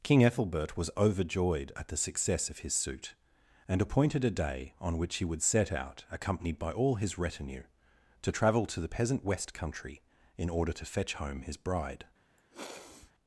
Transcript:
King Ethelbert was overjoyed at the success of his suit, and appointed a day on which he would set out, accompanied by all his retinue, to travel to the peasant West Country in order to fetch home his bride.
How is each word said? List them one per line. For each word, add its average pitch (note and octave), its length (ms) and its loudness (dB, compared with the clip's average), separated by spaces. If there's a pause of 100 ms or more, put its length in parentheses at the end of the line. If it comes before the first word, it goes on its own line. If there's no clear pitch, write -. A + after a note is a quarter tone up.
King C#3 200 10
Ethelbert F2 520 2
was D#2+ 220 -2
overjoyed F2+ 760 2
at - 140 -8
the D#2 80 -6
success - 520 0
of D2 100 -12
his - 140 -4
suit, - 400 -4 (540)
and F#2+ 140 2
appointed C3+ 440 2
a A#2 60 4
day C#2 480 -4
on E2 180 -2
which E2+ 200 -2
he F#2+ 80 -2
would E2 180 -2
set - 280 4
out, C2+ 380 -6
accompanied E2+ 480 -4
by E2 140 -4
all B2+ 240 2
his G2 240 -4
retinue, C#2 440 -4 (580)
to F#2+ 100 0
travel A2 340 4
to - 140 -6
the D#2+ 80 -4
peasant A#2+ 380 -2
West F#2+ 280 -2
Country - 500 -8 (340)
in E2+ 120 -2
order E2 240 0
to E2 120 -8
fetch - 300 -4
home C#2+ 280 -6
his - 140 -8
bride. - 520 -4 (1200)